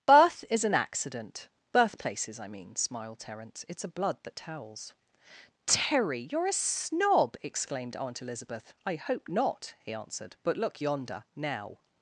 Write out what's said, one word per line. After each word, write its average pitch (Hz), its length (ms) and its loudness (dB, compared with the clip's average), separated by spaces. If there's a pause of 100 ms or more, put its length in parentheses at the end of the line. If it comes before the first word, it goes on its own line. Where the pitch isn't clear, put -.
"Birth 302 420 10
is 208 140 2
an 214 100 4
accident - 720 -2 (240)
birthplaces, 113 680 0
I 113 80 -10
mean," 104 280 -14
smiled 113 440 -6
Terence. 110 500 -12
"It's - 140 -8
a 190 40 -6
blood 180 360 -2
that - 120 -14
tells." 113 580 -12 (760)
"Terry, 151 640 2
you're 330 160 0
a 392 60 0
snob!" 320 880 2
exclaimed 127 520 -6
Aunt 127 260 -6
Elizabeth. 120 520 -10 (120)
"I 190 100 -2
hope - 340 -6
not," - 500 -2
he - 140 -10
answered. - 500 -10
"But 170 140 0
look 208 260 -4
yonder, 139 440 -4 (120)
now!" 117 420 -8 (240)